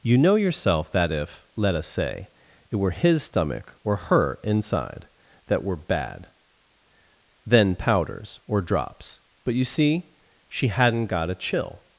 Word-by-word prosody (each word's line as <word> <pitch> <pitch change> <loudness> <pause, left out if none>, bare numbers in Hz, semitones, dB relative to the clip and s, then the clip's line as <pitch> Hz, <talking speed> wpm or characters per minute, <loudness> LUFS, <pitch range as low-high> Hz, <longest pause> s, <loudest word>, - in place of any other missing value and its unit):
"You 120 +1 +4
know 180 +10 +7
yourself 150 - +1
that 85 -4 +2
if, 75 -1 -6
let 100 -4 +1
us 80 - -4
say, - - -4 0.4
it - - -1
were 100 -2 +1
his 165 - +3
stomach 85 -5 -3
or 105 - +1
her 90 -3 +2
inside 105 0 -2 0.4
that - - 0
were 95 -2 -2
bad, 75 - -5 1.2
then 105 -6 +6
powders 90 - -1
or 105 -1 +1
drops, 85 - -4 0.2
but 125 - -1
you 130 +2 +1
see 155 +5 +1 0.4
she 130 - -1
hadn't 115 -1 +3
got 80 -1 -2
a 90 - -3
chill! 95 - -3
105 Hz, 150 wpm, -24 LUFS, 90-130 Hz, 1.2 s, know